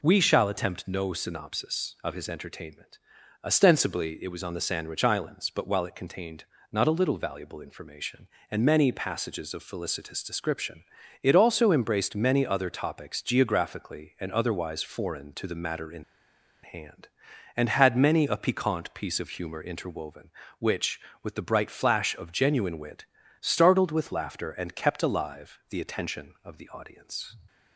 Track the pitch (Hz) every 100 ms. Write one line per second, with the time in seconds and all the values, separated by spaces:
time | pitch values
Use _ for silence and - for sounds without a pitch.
0 | 147 202 - 139 104 104 104 87 - 95
1 | 98 87 - 80 76 - - - - -
2 | 87 85 85 82 85 - 82 76 _ -
3 | _ - - _ - - 190 160 98 87
4 | 80 80 92 87 87 85 - 87 80 80
5 | 123 104 76 - - - 92 98 87 -
6 | 90 - 85 80 - _ _ 107 131 165
7 | 175 92 80 73 76 78 71 - 78 73
8 | - - 92 _ _ 107 123 156 139 107
9 | 98 82 - - 78 87 - 90 85 -
10 | - - - - - 139 - 82 _ -
11 | - - 131 165 226 - 226 151 113 104
12 | - 104 127 139 135 95 92 - 85 76
13 | 73 - - 123 120 98 82 - - 76
14 | 78 _ 98 110 117 98 80 80 - -
15 | 98 76 71 71 90 85 85 82 80 82
16 | 73 _ _ _ _ _ - 85 76 -
17 | - _ - - - - 120 131 135 120
18 | 143 165 143 107 - - 110 87 - -
19 | 98 - 87 - 82 80 85 85 92 80
20 | 78 76 76 - - _ 113 95 - -
21 | - - 107 - 90 107 107 - 127 110
22 | 95 - 85 - 135 143 95 82 76 -
23 | - _ _ _ - - 170 190 180 156
24 | - 82 78 - 82 78 90 - 147 -
25 | 151 92 73 71 76 - _ 92 78 -
26 | 87 - 76 - 90 78 - - - -
27 | - - - 113 - _ _